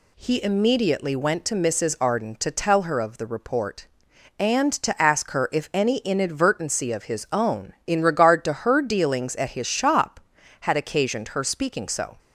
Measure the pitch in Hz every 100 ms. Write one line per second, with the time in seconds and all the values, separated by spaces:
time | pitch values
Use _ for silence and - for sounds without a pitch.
0 | _ _ - 247 208 202 220 254 196 139
1 | 139 135 147 165 - 208 165 147 160 -
2 | 127 120 110 107 156 - 208 202 170 135
3 | 110 113 113 113 - 123 101 - - _
4 | _ _ - - 208 247 285 - - -
5 | 156 151 - 143 127 156 - 190 220 269
6 | - 196 185 147 175 208 156 - 123 107
7 | - 110 - 185 226 110 98 - - 165
8 | 160 151 165 165 160 143 233 277 262 208
9 | 151 127 127 - 135 131 120 - 269 302
10 | - - _ _ - - - 147 - 156
11 | 131 113 110 143 135 - - - 98 -
12 | 104 107 _